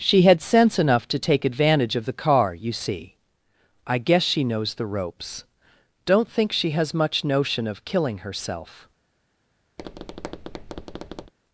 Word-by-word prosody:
She 190 -3 +5
had 185 -3 +7
sense 230 -3 +4
enough 120 -9 +2
to 145 - -1
take 145 -2 0
advantage 135 -2 +2
of 120 -3 -4
the 130 - -6
car, 135 - +2
you 115 +8 -7
see. - - -8 0.7
I 125 0 -1
guess 170 +8 +2
she 150 -5 0
knows 110 -2 -4
the 115 - -6
ropes. 100 -4 -8 0.6
Don't 200 +6 +3
think 220 -3 -2
she 170 - 0
has 160 -1 -2
much 155 0 -1
notion 135 -5 -1
of 105 -2 -10
killing 145 - -3
herself." 100 -1 -10
140 Hz, 140 wpm, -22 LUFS, 115-170 Hz, 0.7 s, had